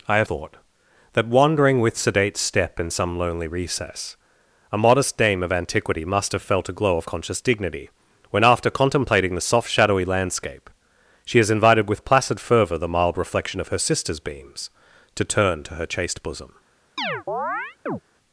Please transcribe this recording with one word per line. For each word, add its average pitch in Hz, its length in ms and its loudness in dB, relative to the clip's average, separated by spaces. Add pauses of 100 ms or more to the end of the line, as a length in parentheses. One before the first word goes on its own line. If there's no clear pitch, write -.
I 104 100 2
have 107 120 2
thought, 78 320 -8 (560)
that 113 160 0
wandering 139 520 4
with 113 160 2
sedate 101 400 0
step - 440 -2
in 85 100 -4
some 87 280 -4
lonely 85 280 -4
recess, - 680 -8 (560)
a 104 60 -2
modest 123 380 4
dame 101 260 2
of 87 100 -2
antiquity 87 520 -2
must 98 280 -2
have 98 100 -4
felt 95 260 -2
a 92 40 -10
glow 90 240 0
of 82 100 -4
conscious 87 360 -8
dignity, 90 500 -4 (400)
when, 104 140 2
after 120 260 4
contemplating 110 640 0
the 85 60 -4
soft - 280 0
shadowy 101 360 2
landscape, - 680 -4 (540)
she - 140 0
has 110 120 4
invited 110 380 4
with 104 160 -2
placid 131 360 2
fervour 98 380 2
the 82 100 -4
mild 87 280 2
reflection 90 440 -4
of - 80 -8
her 95 100 -4
sister's 92 400 -4
beams 71 520 -14 (440)
to 104 100 -4
turn 92 380 0
to 80 120 -14
her 80 120 -6
chaste - 360 -6
bosom. 71 320 -12 (1800)